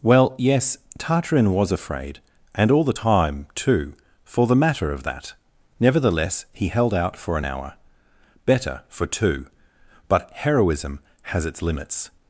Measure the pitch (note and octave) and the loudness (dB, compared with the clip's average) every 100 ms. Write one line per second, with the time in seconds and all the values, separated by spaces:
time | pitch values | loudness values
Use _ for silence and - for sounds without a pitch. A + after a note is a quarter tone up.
0 | A2 B2+ C3 - B2+ C3+ - - _ - | 6 6 4 2 0 0 -2 -8 _ -14
1 | - E3+ - D3 G#2 F#2+ F#2+ F2 - C#2 | -2 -2 2 2 4 2 0 -2 -4 -10
2 | C#2 - _ _ _ - A2 D3 D3 - | -10 -14 _ _ _ 0 2 4 2 0
3 | A2+ G2+ D#2 C#2+ C#2+ - - G2+ C#2+ - | 2 2 2 -4 -12 -4 0 0 0 -12
4 | _ _ _ - A#2+ B2+ D#3+ C#3+ D#2 C#2+ | _ _ _ -2 2 4 2 0 -4 -4
5 | C#2 C2 - - _ _ _ _ A#2+ D3+ | -8 -10 -14 -20 _ _ _ _ 2 4
6 | B2+ D#2+ D#2+ - - - F#2 A#2+ A#2+ F#2+ | 2 0 -2 -6 -14 -6 -2 0 0 0
7 | F2 - - D#2+ C#2+ C2+ C#2 - _ _ | -2 -6 -4 -4 -4 -8 -12 -18 _ _
8 | _ _ _ _ - C3 - C2 _ - | _ _ _ _ 0 0 0 -10 _ -8
9 | E2 - G#2 C#2+ C2+ _ _ _ - _ | -6 -2 -2 -2 -8 _ _ _ -20 _
10 | _ F#2+ - - C#3+ D3 F#2 D2 C#2+ C#2+ | _ 0 0 -6 0 2 2 0 -6 -12
11 | _ _ - F2+ D#2 - E2 D2+ - - | _ _ -6 -4 -4 -4 -4 -4 -8 -12
12 | - _ | -12 _